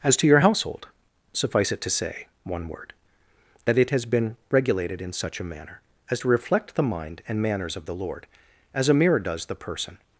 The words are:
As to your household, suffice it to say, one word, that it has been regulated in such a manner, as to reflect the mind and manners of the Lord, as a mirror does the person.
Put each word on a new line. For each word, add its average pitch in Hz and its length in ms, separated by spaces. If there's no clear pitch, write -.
As 135 140
to 156 100
your 143 120
household, 165 500
suffice - 400
it 98 80
to 92 100
say, - 360
one 87 240
word, - 240
that 117 120
it 123 140
has 123 140
been 113 320
regulated 95 520
in 90 100
such - 300
a 95 40
manner, 76 360
as 123 120
to 127 100
reflect - 480
the 160 60
mind 85 460
and 107 140
manners 98 360
of 85 80
the 87 80
Lord, 90 320
as 135 160
a 147 40
mirror 156 260
does 85 260
the 98 100
person. - 420